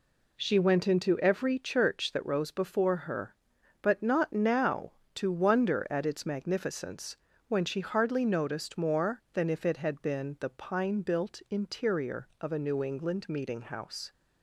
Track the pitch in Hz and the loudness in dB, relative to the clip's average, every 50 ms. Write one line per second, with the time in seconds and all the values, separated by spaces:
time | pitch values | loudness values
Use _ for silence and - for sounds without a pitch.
0 | _ _ _ _ _ _ _ - - - 214 196 175 190 185 185 - 208 185 180 | _ _ _ _ _ _ _ -8 -2 2 4 4 6 6 4 4 4 4 2 4
1 | - 202 170 - - 185 196 - 254 262 262 254 - - - 262 220 160 - - | 4 2 2 4 4 2 2 4 0 -2 -2 -2 -4 -2 0 2 2 2 0 -2
2 | - - - - - - 143 143 156 - _ - 185 - - 208 185 185 180 170 | -8 -4 -4 -4 -2 0 -2 -2 -2 -2 _ -4 -4 -2 0 2 2 2 2 0
3 | 147 160 120 - 101 - _ _ _ _ _ _ _ _ _ _ - 202 196 - | -2 -6 -6 -6 -6 -8 _ _ _ _ _ _ _ _ _ _ 0 0 2 2
4 | 208 226 254 311 320 - - 208 208 220 233 254 262 185 - - - - _ _ | 2 2 2 2 2 0 0 0 2 2 4 4 2 2 0 -2 -8 -12 _ _
5 | _ _ _ - 214 190 180 170 180 196 220 247 247 190 147 110 - - 143 143 | _ _ _ -4 -2 -2 0 2 4 4 6 4 4 2 2 0 0 -2 -4 -2
6 | 147 156 143 - - 165 147 135 - 165 180 190 - 147 - - - 90 92 - | -2 -2 -4 -2 -4 -4 -4 -4 -2 -2 -2 0 -2 -4 -6 -6 -8 -10 -10 -10
7 | - - - _ _ _ _ _ _ _ 226 196 175 - - 196 170 - - 220 | -12 -14 -14 _ _ _ _ _ _ _ 0 0 0 0 -2 -4 -4 2 2 2
8 | 226 226 247 254 254 226 190 165 151 139 151 156 - - - - 165 156 151 156 | 2 4 2 0 2 2 2 2 2 0 -2 -6 -6 -8 -4 -2 0 2 2 2
9 | 165 202 240 - _ _ _ 196 165 165 160 - - 175 156 135 156 156 147 143 | 2 0 -2 -6 _ _ _ -2 0 0 0 0 0 -2 -2 0 -2 -4 -4 -2
10 | - 151 143 135 135 139 143 _ - 127 _ - - - 190 185 185 196 208 208 | -4 -2 -2 -2 -4 -6 -6 _ -6 -8 _ -10 -10 -6 -2 -2 0 0 0 0
11 | 175 - 170 170 180 214 - - - _ 202 202 208 - - - 247 226 196 160 | 0 0 0 0 0 -4 -8 -18 -10 _ -4 -4 -4 -4 -6 -2 -2 0 0 0
12 | 135 120 123 120 135 _ _ _ - 147 160 151 143 147 143 139 135 135 139 135 | -2 -4 -6 -8 -10 _ _ _ -6 -4 -4 -2 -2 0 0 0 -2 -2 -4 -4
13 | 165 170 175 202 - - 156 147 135 127 120 117 117 - 123 110 - - - - | -4 -2 -4 -4 -4 -4 -4 -4 -2 -4 -6 -8 -8 -10 -10 -10 -10 -10 -12 -12
14 | - - _ _ _ _ _ _ | -12 -14 _ _ _ _ _ _